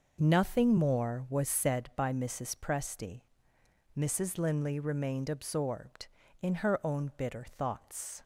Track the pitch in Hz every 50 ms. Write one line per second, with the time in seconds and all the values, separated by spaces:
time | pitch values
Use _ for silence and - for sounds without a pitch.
0 | _ _ _ - 156 156 165 180 196 - - 240 240 240 226 180 160 143 131 120
1 | 117 117 120 123 131 127 135 139 143 - - - - 143 127 123 123 - _ -
2 | 135 131 131 131 127 123 - - 127 - - _ - - 151 143 139 - - -
3 | 113 92 90 123 _ _ _ _ _ _ _ _ _ _ _ _ _ _ - 143
4 | 147 147 - - 190 180 - - 165 160 151 147 147 147 143 147 147 151 147 143
5 | 143 135 131 135 135 147 151 139 - - - 156 143 131 120 - - - _ -
6 | - - _ _ _ _ - - - 185 185 170 - 214 202 - - 160 143 143
7 | 143 139 - - 135 120 - 117 120 - - - 143 127 104 - - _ - -
8 | - - - - -